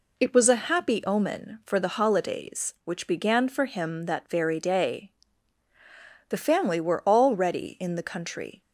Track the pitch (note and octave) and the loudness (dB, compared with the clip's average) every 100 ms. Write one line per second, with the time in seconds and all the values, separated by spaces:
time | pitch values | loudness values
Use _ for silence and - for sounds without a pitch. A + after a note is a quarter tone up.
0 | _ _ B3+ B3 A#3+ A#3 - E4+ E4+ A3 | _ _ 4 6 6 2 2 0 2 -2
1 | - G#3 F#3+ - - A3 - G3 F3 - | 0 0 0 -4 -12 -18 -2 -2 -2 0
2 | G#3+ G3 - - - - - - - E3+ | 2 2 0 -8 -8 -8 -10 -8 -8 -8
3 | - E3 G#3 A#3 C4 - C4+ F#3 D#3+ E3 | -4 -2 2 2 2 -2 -2 -2 -4 -4
4 | E3+ D#3+ _ E3+ D#3+ D#3+ F3+ F#3 C#3+ B2+ | -4 -4 _ -2 0 -2 0 0 0 -4
5 | G3+ _ _ _ _ _ _ _ - - | -12 _ _ _ _ _ _ _ -20 -20
6 | - - _ G3+ - E4+ C4+ E3+ E3 E3+ | -20 -20 _ -4 2 2 2 0 0 0
7 | - A3 C4+ G3 F3+ D3+ - - F3+ E3+ | 4 4 4 2 0 -2 -8 -8 -6 -6
8 | - F3+ E3+ - - - _ | -6 -10 -10 -10 -12 -14 _